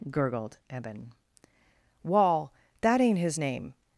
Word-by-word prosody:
gurgled 125 -6 -4
Eben. 115 -2 -13 0.9
"Wall, 170 -6 +2 0.3
that 230 +3 +4
ain't 225 -7 +3
his 165 -2 -2
name. 140 -5 -5
150 Hz, 105 wpm, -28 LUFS, 125-185 Hz, 0.9 s, that